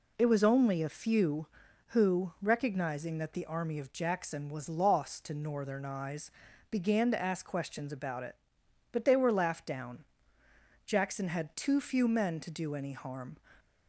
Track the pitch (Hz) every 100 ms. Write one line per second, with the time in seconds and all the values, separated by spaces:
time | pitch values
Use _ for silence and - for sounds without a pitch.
0 | _ - 233 220 208 254 240 170 156 -
1 | 226 220 170 151 156 - - _ _ 240
2 | 196 180 185 - 202 233 254 190 170 147
3 | 165 160 156 175 - 160 165 151 135 -
4 | 170 180 - 143 143 151 143 160 196 165
5 | - - - 147 151 143 135 135 139 135
6 | 139 147 - - - - _ 214 175 208
7 | 240 240 185 180 - 180 156 - 143 139
8 | 143 123 123 - _ _ _ _ _ 240
9 | 254 262 254 202 170 160 - 135 123 123
10 | - _ _ _ _ _ _ _ - 208
11 | 196 - 185 175 151 - - 277 - 254
12 | 240 226 190 160 175 156 160 143 139 127
13 | 135 131 127 156 _ - _ _